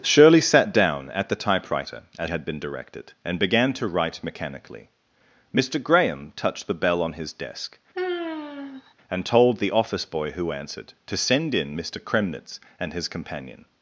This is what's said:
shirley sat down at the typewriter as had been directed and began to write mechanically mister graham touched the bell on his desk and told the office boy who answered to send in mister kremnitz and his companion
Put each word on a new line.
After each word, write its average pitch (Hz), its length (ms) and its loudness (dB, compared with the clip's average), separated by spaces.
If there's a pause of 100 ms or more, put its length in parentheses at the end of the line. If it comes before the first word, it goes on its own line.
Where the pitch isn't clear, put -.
shirley 160 380 10
sat 123 320 4
down 76 380 2
at 98 180 -4
the 110 60 0
typewriter 73 680 -2 (140)
as 82 140 -6
had 82 160 -4
been 78 140 -6
directed 71 540 -12 (100)
and 87 160 -4
began 113 360 4
to 120 120 -4
write 113 380 -2
mechanically 67 640 -12 (640)
mister 131 260 0
graham 113 580 2
touched - 300 -4
the 85 140 -4
bell 87 220 2
on 82 100 -2
his 78 200 -8
desk - 460 -12 (1300)
and 92 120 -4
told 120 340 4
the 104 120 -2
office 110 340 0
boy 76 260 -4
who 82 220 -4
answered 71 400 -12 (140)
to - 100 -6
send 143 380 0
in 76 240 -2
mister - 240 -8
kremnitz 98 580 -4 (220)
and 82 140 -6
his 85 120 -6
companion 69 600 -10 (160)